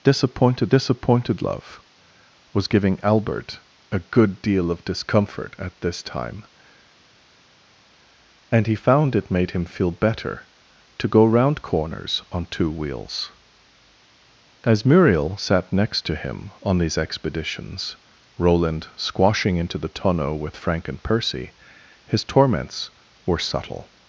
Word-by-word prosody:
Disappointed 130 -2 +3
disappointed 130 -2 +2
love - - -6 0.7
was 100 -1 0
giving 100 -4 +2
Albert 105 +1 0 0.3
a - - -2
good 105 -5 +2
deal 95 -5 +1
of 85 0 -5
discomfort 105 -1 -1
at 90 -2 -10
this 85 0 -4
time, - - -9 2.0
and 115 -2 +4
he 110 -1 0
found 125 +3 +4
it 100 - -1
made 90 -1 0
him 90 -2 -3
feel 90 0 -2
better 110 +6 -2 0.5
to - - -1
go 110 0 +8
round 125 +6 +3
corners 80 0 -2
on 90 -1 -5
two 85 -3 -2
wheels. 75 -5 -6 1.3
As 110 -2 +3
Muriel 130 - +6
sat 95 -3 0
next 100 +3 +1
to - - -2
him - - -9
on 95 -3 +1
these 80 -3 0
expeditions, 80 - -5 0.4
Roland 85 -2 +2
squashing 100 -1 +2
into 85 0 -3
the - - -6
tonneau 80 -6 -1
with 75 +2 -7
Frank 85 0 -4
and - - -9
Percy, 110 - -1 0.5
his - - 0
torments 135 -4 +2 0.4
were - - +1
subtle. - - -5
100 Hz, 125 wpm, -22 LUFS, 85-115 Hz, 2.0 s, go